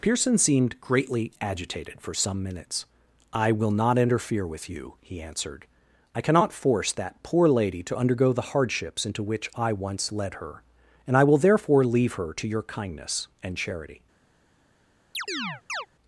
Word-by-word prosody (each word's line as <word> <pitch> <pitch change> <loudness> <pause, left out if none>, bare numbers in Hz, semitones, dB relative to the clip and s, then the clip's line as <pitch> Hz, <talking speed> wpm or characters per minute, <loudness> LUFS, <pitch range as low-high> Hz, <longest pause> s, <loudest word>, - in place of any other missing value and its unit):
Pearson 235 +2 +3
seemed 130 -6 +4
greatly 125 -3 0
agitated 95 -4 -7
for - - -9
some 95 -1 0
minutes. 95 -4 -6 0.5
"I 110 0 +2
will 110 0 +1
not 115 +4 +3
interfere 120 -5 +1
with 80 -1 -10
you," - - -12
he 90 -3 -13
answered. 80 -1 -8 0.5
"I - - -2
cannot - - +5
force - - +1
that - - -9
poor 170 +1 +4
lady 105 - +2
to 130 - -5
undergo 125 +1 +3
the 125 0 -4
hardships 130 -3 -1
into 105 +1 -5
which 110 +1 -4
I 115 -2 0
once 100 0 -4
led 100 -3 -5
her, - - -13 0.4
and 130 - +1
I 135 - +8
will 145 +2 +7
therefore 170 -6 +6
leave 120 -1 +2
her - - -6
to - - -6
your 110 0 -3
kindness 95 -8 -6 0.2
and 90 -1 -7
charity. - - -7
115 Hz, 155 wpm, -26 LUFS, 100-130 Hz, 0.5 s, I